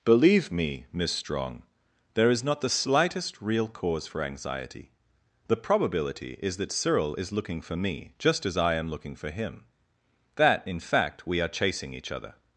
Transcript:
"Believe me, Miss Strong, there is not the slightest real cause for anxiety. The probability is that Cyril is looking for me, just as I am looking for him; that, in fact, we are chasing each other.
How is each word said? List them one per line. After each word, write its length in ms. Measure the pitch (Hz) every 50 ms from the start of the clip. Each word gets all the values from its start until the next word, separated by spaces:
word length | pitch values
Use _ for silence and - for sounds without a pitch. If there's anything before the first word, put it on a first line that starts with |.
| _
"Believe 480 | 117 117 120 143 180 208 202 151 -
me, 340 | 87 87 82 73 69 65 67 _
Miss 200 | - 87 87 80
Strong, 500 | - - - - 76 69 65 65 62 58 - _ _ _ _ _ _ _ _ _ _
there 160 | 110 113 120
is 120 | 123 117 123
not 180 | 143 147 143
the 80 | - 123
slightest 720 | - - - 135 135 147 170 175 - 185 175 - - -
real 280 | 101 107 110 113 110
cause 400 | 110 - - - 87 82 78 -
for 160 | - - 80
anxiety. 680 | 76 69 69 67 - 69 65 67 64 62 - - - _ _ _ _ _ _ _ _ _ _ _ _
The 100 | - 113
probability 800 | - - - 196 220 170 104 92 82 73 69 67 - - 64 62 -
is 160 | - 98 87
that 160 | 92 95 -
Cyril 440 | - - - 165 160 113 80 76 -
is 180 | - 92 -
looking 300 | 104 104 - - 85 78
for 140 | - - 82
me, 360 | 85 95 98 78 60 - - _ _
just 260 | - 151 160 - -
as 100 | 101 82
I 200 | 90 85 85 82
am 160 | 80 80 80
looking 240 | 78 73 - 76 67
for 160 | - - 76
him; 320 | 76 101 110 82 - - _ _ _ _ _ _ _ _ _ _ _ _ _ _ _
that, 260 | - 151 143 110 - -
in 120 | 92 90 82
fact, 460 | - - - 131 90 73 - - -
we 160 | - 90 85
are 60 | 85
chasing 460 | 82 - - 101 98 87 - - 67 64
each 180 | 65 - -
other. 240 | 69 64 53 - - _ _ _ _